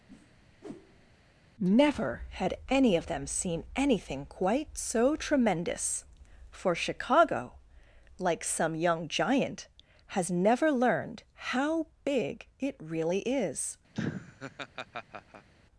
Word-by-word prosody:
Never 250 +10 +4
had - - -3
any 255 -8 +6
of 160 - -2
them 140 - -5
seen 165 +1 -2
anything 190 - 0
quite 235 - -2
so 255 +5 +2
tremendous, 220 - +1 0.5
for - - -1
Chicago, 335 -2 +2 0.7
like 175 -3 0
some 160 -2 0
young 170 -1 +1
giant, 260 - 0 0.4
has 190 -5 -2
never 220 - +4
learned 250 -4 +1
how 310 +5 -1 0.2
big 255 -5 -2
it 275 +1 -4
really 165 +4 -2
is. 265 +3 -2
225 Hz, 90 wpm, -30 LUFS, 170-270 Hz, 0.7 s, any